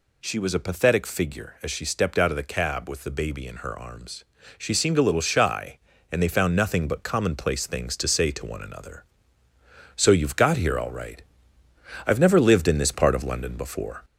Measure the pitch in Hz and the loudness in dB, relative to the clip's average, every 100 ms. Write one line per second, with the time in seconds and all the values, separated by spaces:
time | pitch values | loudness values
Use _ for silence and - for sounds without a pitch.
0 | _ _ - 110 95 90 - 87 123 113 | _ _ -8 -4 -2 -2 -4 4 4 4
1 | - - 80 - - - - - - - | -2 -4 -4 -4 -16 -10 -8 -6 -8 -2
2 | 95 - 87 73 71 - 82 67 60 69 | 0 2 0 0 -6 -4 -2 -4 -8 -10
3 | 73 71 78 69 62 60 64 53 60 58 | -8 -4 -4 -6 -12 -10 -10 -10 -12 -14
4 | 58 - _ _ - - - 110 160 151 | -16 -18 _ _ -20 -12 -4 -2 2 4
5 | 120 82 - 139 101 52 50 - _ _ | 4 2 0 2 2 0 -10 -18 _ _
6 | _ 82 87 101 92 87 107 92 73 - | _ -2 0 2 2 2 2 0 -2 -4
7 | - 117 98 73 - 67 - 69 62 - | -4 -2 -2 -2 -4 -4 -6 -8 -8 -4
8 | 71 - 80 69 55 53 50 - - - | -2 0 0 -2 -10 -12 -12 -16 -16 -20
9 | _ _ _ _ _ _ _ - - - | _ _ _ _ _ _ _ -20 -20 2
10 | - 95 73 - 131 160 80 62 60 60 | 6 6 4 2 2 4 0 -2 -4 -8
11 | 58 55 - _ _ _ _ _ - - | -12 -14 -20 _ _ _ _ _ -18 -8
12 | - 110 180 190 113 110 82 73 69 - | 0 4 6 8 8 6 6 2 0 4
13 | 73 65 64 60 64 60 60 - 52 55 | 2 2 -4 -6 -8 -8 -8 -8 -8 -10
14 | _ | _